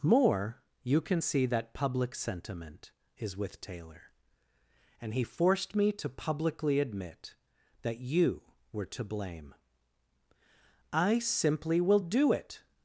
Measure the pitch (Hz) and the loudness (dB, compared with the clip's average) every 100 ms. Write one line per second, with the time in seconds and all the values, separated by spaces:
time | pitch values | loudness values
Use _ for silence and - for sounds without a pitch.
0 | 147 254 233 98 104 - _ _ 120 147 | 6 6 6 2 -2 -6 _ _ 0 0
1 | - 170 - 139 127 117 117 - 139 127 | 2 -2 0 0 2 0 -4 -4 -2 0
2 | 123 - - 90 - 90 82 82 - _ | -2 -4 -6 -6 -8 -10 -10 -14 -20 _
3 | _ _ 107 92 98 - - 87 82 80 | _ _ -8 -4 -6 -8 -12 -12 -12 -18
4 | - _ _ _ _ _ _ _ _ _ | -20 _ _ _ _ _ _ _ _ _
5 | 113 117 117 - 175 190 - 208 208 208 | -4 -2 -2 2 4 4 0 0 0 0
6 | 131 - - 147 160 - 151 143 139 101 | -8 -6 -4 0 -2 0 0 2 0 -4
7 | 90 - - _ _ _ _ _ 117 117 | -8 -12 -20 _ _ _ _ _ -4 -4
8 | 127 160 156 78 _ _ _ 107 95 - | -2 2 2 2 _ _ _ -8 -6 -6
9 | 104 104 95 82 71 - _ _ _ _ | -6 -4 -4 -8 -12 -20 _ _ _ _
10 | _ _ _ _ _ _ _ _ _ 151 | _ _ _ _ _ _ _ _ _ 0
11 | 185 233 233 - 156 151 160 165 175 208 | 2 2 0 0 2 0 0 2 4 4
12 | 170 226 294 127 - - _ _ | 4 2 4 2 -2 -20 _ _